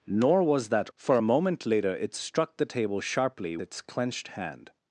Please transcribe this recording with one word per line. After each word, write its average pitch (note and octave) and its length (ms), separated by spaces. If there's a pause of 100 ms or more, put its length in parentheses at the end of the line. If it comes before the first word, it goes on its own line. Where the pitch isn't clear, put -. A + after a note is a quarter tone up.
Nor B2+ 360
was C#3 260
that G#2+ 260
for - 220
a A#2 60
moment C#3+ 460
later G2+ 280
it - 200
struck - 420
the D3+ 80
table G#2+ 340
sharply G2 640
its - 200
clenched - 480
hand. D2+ 420 (200)